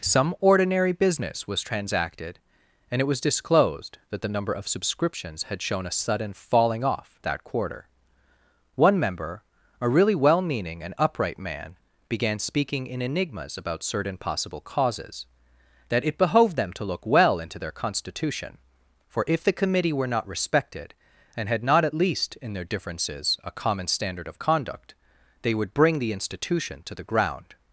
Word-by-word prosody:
Some 130 - +4
ordinary 185 -1 +5
business 185 -1 0
was 100 -2 -1
transacted, 85 -5 -4 0.5
and 125 - -1
it 135 - +2
was 140 -4 0
disclosed - - +2
that - - -7
the 105 -2 -4
number 100 -1 -2
of 100 - -6
subscriptions 90 - -2
had 100 -3 -8
shown 95 -2 -2
a 90 - -8
sudden 105 +1 -1
falling 115 +3 +2
off 135 - -3
that - - -4
quarter. - - -5 0.9
One 195 -1 +6
member, 95 - -4 0.4
a 120 - +1
really 190 - +6
well 160 +2 +5
meaning 95 - -4
and 85 - -8
upright - - 0
man, - - -9 0.3
began 110 -2 0
speaking 140 +4 -2
in 125 0 -7
enigmas 155 +8 -3
about - - -6
certain 100 -2 -3
possible - - -4
causes: 65 0 -2 0.6
that 120 +2 +1
it 155 -1 -2
behoved 205 0 +6
them 90 -7 -2
to 105 - -7
look 90 -3 -6
well - - +6
into - - -10
their - - -7
constitution; - - -4 0.5
for - - -2
if 165 +1 +1
the 195 -2 +2
committee 185 -4 +2
were 135 -2 0
not 115 -3 -2
respected, - - -1 0.5
and 110 -3 -3
had 115 0 -1
not 155 +5 +6
at 150 - -3
least, 175 0 +1
in 115 -4 -8
their 90 -3 -7
differences, 85 -6 -1
a - - -8
common 95 -4 -2
standard 90 -3 -2
of - - -15
conduct, 155 -6 -1 0.5
they 115 -1 +1
would 105 -3 -3
bring 155 +3 +5
the 115 -4 -2
institution 155 - -4
to - - -10
the - - -13
ground. - - -1
120 Hz, 165 wpm, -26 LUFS, 100-165 Hz, 0.9 s, One